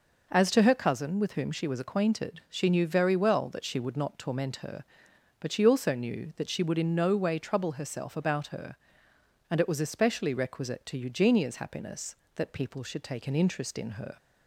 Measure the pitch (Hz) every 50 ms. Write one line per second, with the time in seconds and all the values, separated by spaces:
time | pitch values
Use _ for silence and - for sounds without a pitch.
0 | _ _ _ _ _ _ - 180 196 185 - 233 202 240 262 - - 170 135 117
1 | 147 143 180 202 208 - - 156 135 143 160 - - 147 131 120 - - - 196
2 | 208 220 214 - - - - - _ _ - - - 185 175 175 175 160 160 180
3 | 180 185 190 180 196 220 202 135 135 127 - - - - - 131 120 131 123 143
4 | 143 - _ - - 143 123 131 135 135 131 - - - - - - _ _ -
5 | - _ _ _ _ _ _ _ - 160 - - 208 226 262 262 - - 135 120
6 | 120 117 120 113 120 156 - - 147 - - - 185 160 165 165 165 165 170 170
7 | 170 185 202 208 190 170 165 160 - - - 202 185 170 135 135 147 - - -
8 | - - - 160 147 160 147 147 143 - - - - - - _ _ _ _ _
9 | _ _ _ _ _ _ _ _ _ _ 170 156 170 - 160 139 156 - - -
10 | 220 233 - - - 151 127 127 127 - - - 135 120 120 - _ - - 131
11 | 120 127 127 - 185 233 247 214 147 120 - - - - - - - - - -
12 | - - - _ _ _ _ - 160 - - - 135 - - 139 120 - - 151
13 | - - 135 117 - 135 135 156 180 185 - - 127 - - 120 - 117 107 104
14 | 123 - - _ _ _ _ _ _